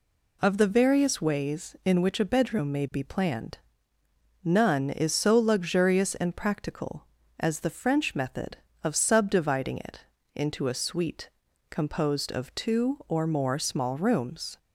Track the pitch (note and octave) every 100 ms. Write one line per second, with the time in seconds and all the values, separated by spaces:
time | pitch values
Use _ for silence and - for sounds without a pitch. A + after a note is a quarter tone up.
0 | _ _ _ _ G3 G3 G#3 A#3 B3+ C#4
1 | C#4 - D#3 C#3+ C#3+ D3+ - - F#3+ F3+
2 | F#3 - G3+ B3+ B3 - C#3+ C#3+ C#3+ C#3
3 | C#3 - F#3 A2+ - - _ _ _ _
4 | _ _ _ _ E3+ F#3+ A#3 C#3 C#3 -
5 | D#3+ - G#3 A#3 A3 G#3+ E3+ F#3 F#3 F#3
6 | F#3+ - F3 - G#3 G3+ - - - D3+
7 | _ _ _ - D#3+ D#3 E3 - B3 D4
8 | D4+ D#3+ C3 - - - _ _ D#3+ -
9 | - A3 G3+ F#3+ D#3 C3+ C3 B2+ - -
10 | _ _ _ - D3 - C3+ B2 - E3+
11 | E3 - - _ _ _ _ - D3+ -
12 | D3 C#3+ - - C3 - - A3+ B3 C#4+
13 | - D#3+ D#3+ D3+ C3 C#3 - - B2+ C3+
14 | G#3 G3 A#2+ D#3+ - - _